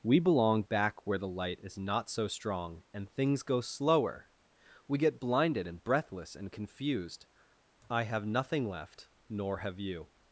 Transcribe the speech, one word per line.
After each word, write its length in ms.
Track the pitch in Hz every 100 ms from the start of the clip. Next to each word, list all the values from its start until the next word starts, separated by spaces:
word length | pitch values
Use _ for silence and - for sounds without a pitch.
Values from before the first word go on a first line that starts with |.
We 140 | 113 151
belong 460 | 175 147 110 110
back 440 | 101 107 104 - -
where 120 | 98
the 100 | 95
light 320 | 90 90 90
is 160 | 101 101
not 320 | 98 107 110
so 160 | - 104
strong 560 | - 110 92 85 85 _
and 160 | 104 98
things 320 | - 139 139
go 180 | - 127
slower! 720 | 117 - 143 160 104 - - _ _ _ - - -
We 100 | 143
get 220 | 156 123
blinded 480 | 123 127 165 127 87
and 180 | 85
breathless 520 | - 135 - 92 82 -
and 160 | 98
confused. 760 | - 104 - 139 120 85 - - _ _ _ _ _ -
I 140 | 117
have 220 | 113 110 104
nothing 440 | 117 135 156 113
left, 400 | 87 73 - - _ _
nor 300 | 104 98 95
have 220 | 98 92
you. 280 | 98 87 76 _ _